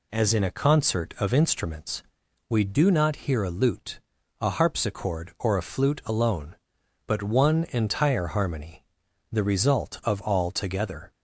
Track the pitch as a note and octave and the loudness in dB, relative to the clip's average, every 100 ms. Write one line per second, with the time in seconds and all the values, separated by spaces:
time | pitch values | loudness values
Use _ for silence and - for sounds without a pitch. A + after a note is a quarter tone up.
0 | _ A2 G#2+ A2 F#2+ - C#3+ D#3 - F2+ | _ 0 2 2 0 0 4 4 2 -2
1 | E2 - G2+ B2+ D#3+ - E2+ D#2 - - | -4 -2 0 2 2 0 -4 -8 -10 -12
2 | _ _ _ _ _ A2 G2+ G2 F#3+ E3+ | _ _ _ _ _ 0 2 2 4 4
3 | D3+ D3 - B2+ F#2 F2 B2 G2 - - | 2 -2 -2 0 0 0 0 0 -12 -16
4 | _ _ _ _ G#2 F#2 E3 - - - | _ _ _ _ -4 0 0 0 -4 -4
5 | F#2+ E2 E2+ _ A2+ G2 - - C#3 D3 | -6 -4 -8 _ 0 0 -2 0 0 0
6 | - A2 A#2 F2 D2+ - _ _ _ _ | -4 0 0 0 -6 -16 _ _ _ _
7 | - G#2+ G2+ A#2 D3 D#3+ E3 B2 A2 - | -4 -2 0 2 4 2 0 -2 -2 0
8 | D3 A#2 F2 G#2+ F#2+ D#2+ D#2 - _ _ | 0 0 0 -2 -2 -4 -10 -18 _ _
9 | _ _ _ A2 G2+ G2 A#2+ C3 - - | _ _ _ 0 2 2 2 0 -2 -6
10 | - G2+ G#2+ F#2+ F2 - F#2+ F#2+ G#2 D#2 | -4 -2 0 0 0 -2 -4 -2 -4 -6
11 | - _ | -14 _